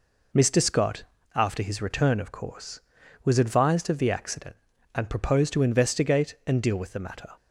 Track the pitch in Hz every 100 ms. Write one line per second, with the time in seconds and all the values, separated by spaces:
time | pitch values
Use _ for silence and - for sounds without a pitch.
0 | _ _ _ 139 131 175 - - 104 101
1 | - _ _ - 104 - 101 104 101 -
2 | 143 113 92 - - - - - _ _
3 | - - - 123 113 120 139 165 - 147
4 | 120 101 - - - - _ _ _ -
5 | 110 107 - 135 147 147 131 117 123 -
6 | 147 143 151 - - 127 117 98 92 101
7 | 90 - - - _